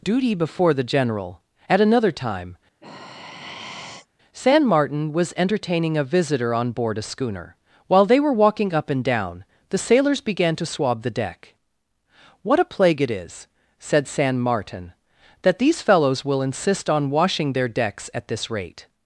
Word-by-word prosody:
Duty 235 +5 0
Before 170 -1 +1
the 135 -2 -2
General 110 -9 -2 0.3
At 185 - +5
another 215 -1 +4
time, 95 - -8 1.7
San 285 +3 +4
Martin 150 - +1
was 175 +1 -2
entertaining 175 -4 -1
a 145 - +1
visitor 140 -6 -1
on 120 +1 -1
board 115 -2 -4
a - - -5
schooner. 105 - -8 0.3
While 190 +2 +6
they 250 +6 +5
were 295 -1 +1
walking 210 -5 +2
up 150 -1 -2
and 130 -3 -2
down, 100 -8 -3 0.2
the 195 - -2
sailors 275 +7 +3
began 180 - 0
to 170 - -5
swab 120 -6 -2
the - - -4
deck. - - -8 0.9
"What 290 +6 +2
a 360 - +1
plague 170 -7 +3
it 135 -4 0
is," 90 -6 -10 0.3
said 150 -4 0
San 130 -4 -1
Martin, 100 -7 -4 0.5
"that 185 -1 +3
these 310 +7 +2
fellows 140 -11 +3
will 140 -1 -1
insist 165 +8 -2
on 150 -3 +1
washing 160 -1 +1
their 130 -1 -1
decks 110 -3 -4
at - - -9
this - - -5
rate." - - -9
150 Hz, 160 wpm, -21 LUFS, 120-195 Hz, 1.7 s, While